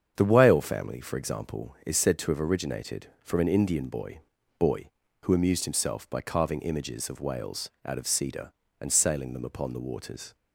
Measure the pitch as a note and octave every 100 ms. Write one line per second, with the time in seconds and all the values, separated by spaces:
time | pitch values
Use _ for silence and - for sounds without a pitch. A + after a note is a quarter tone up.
0 | _ - G2+ A#2 C3 D#2 - G1+ G1+ A#1+
1 | - C2+ - G#1+ A1 A1 A#1 - - -
2 | - E2+ - D2 D#2 F2+ D#2+ G#1+ - G#1
3 | - _ - E2+ E2+ G2 G2+ D#2 C2 A#1
4 | G1+ - _ _ _ _ E2 A#1 - _
5 | _ _ - F2+ F2+ F2+ - - - A1
6 | - C2 - - D#2 D2+ E2+ D#2 C#2 A1+
7 | - C2 C#2 B1 G1+ G1+ - _ - B1+
8 | - - C#2 - - _ _ _ C#2+ -
9 | E2+ D2 B1+ B1+ B1 - C2+ B1 B1+ A#1
10 | - - - _ _